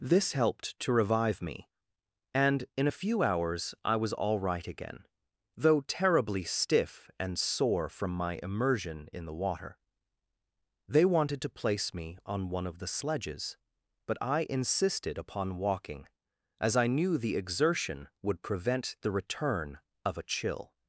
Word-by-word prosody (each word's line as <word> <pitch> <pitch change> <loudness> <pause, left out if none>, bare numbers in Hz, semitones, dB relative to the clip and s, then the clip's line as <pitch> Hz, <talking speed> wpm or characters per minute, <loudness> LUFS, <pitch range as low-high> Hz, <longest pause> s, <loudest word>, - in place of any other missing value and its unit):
This 185 +9 +5
helped 125 -5 0
to - - 0
revive 110 -3 +3
me, 85 -4 -8 0.6
and 140 -1 +4
in 135 +2 +3
a 145 - +1
few 210 +2 +1
hours 85 -1 0
I 110 0 +3
was 110 -1 -1
all 105 0 0
right 90 -3 -2
again, - - -10 0.5
though 155 -2 +6
terribly 135 - +2
stiff 85 - +1
and 95 -1 -3
sore - - +2
from 100 - -4
my 85 -1 -3
immersion 100 - -1
in 85 -2 -9
the 80 - -8
water. 90 -1 -4 1.1
They 155 +4 +7
wanted 150 -7 +3
to - - -2
place 105 -1 -1
me 85 -1 -9
on 95 -2 -4
one 90 0 -3
of 85 -1 -8
the 90 -1 -7
sledges, 115 - -3 0.5
but - - -1
I 150 +5 +1
insisted 135 +9 +1
upon 95 -2 -5
walking, 95 -7 -3 0.5
as 110 +3 +4
I 120 - +6
knew 160 +7 +2
the 115 -4 -1
exertion 90 - +1
would - - -2
prevent 125 +6 -1
the 105 - 0
return 100 - -2 0.3
of - - 0
a - - -6
chill. - - -3
105 Hz, 150 wpm, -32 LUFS, 90-140 Hz, 1.1 s, They